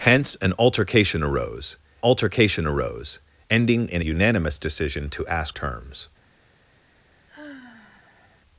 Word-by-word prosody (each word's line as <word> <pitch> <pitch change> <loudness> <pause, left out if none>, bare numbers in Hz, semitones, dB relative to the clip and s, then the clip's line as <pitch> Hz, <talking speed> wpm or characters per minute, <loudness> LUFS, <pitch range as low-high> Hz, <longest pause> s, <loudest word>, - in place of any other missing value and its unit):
Hence 130 +4 +6
an 95 - +1
altercation 115 -6 +3
arose 70 -2 -5 0.3
altercation 115 -7 +2
arose, 75 -1 -5 0.3
ending 115 +1 +2
in 85 -1 -4
unanimous 80 -1 +1
decision 70 0 -2
to - - -7
ask - - -3
terms. - - -9
105 Hz, 90 wpm, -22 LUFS, 80-120 Hz, 0.3 s, Hence